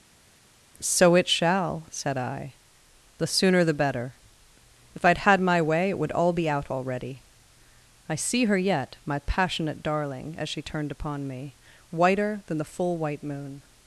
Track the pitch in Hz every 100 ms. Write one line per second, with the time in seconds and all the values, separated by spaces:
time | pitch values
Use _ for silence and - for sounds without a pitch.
0 | _ _ _ _ _ _ _ - - -
1 | 180 180 180 - 165 190 165 160 160 -
2 | 143 131 123 127 139 - _ _ _ _
3 | _ - 165 - 190 180 165 147 143 127
4 | 127 - - _ - - - - - -
5 | 175 170 208 190 185 175 156 160 196 165
6 | 147 - 175 175 160 143 143 131 131 127
7 | 123 131 - - - - - - - _
8 | - 156 - 247 226 196 185 160 123 -
9 | - 143 - - 185 - 156 117 160 151
10 | 143 131 147 165 151 - - 156 147 143
11 | 151 143 139 127 143 - - - - 165
12 | 175 196 208 208 - 156 143 - 180 170
13 | 151 151 147 139 143 143 - -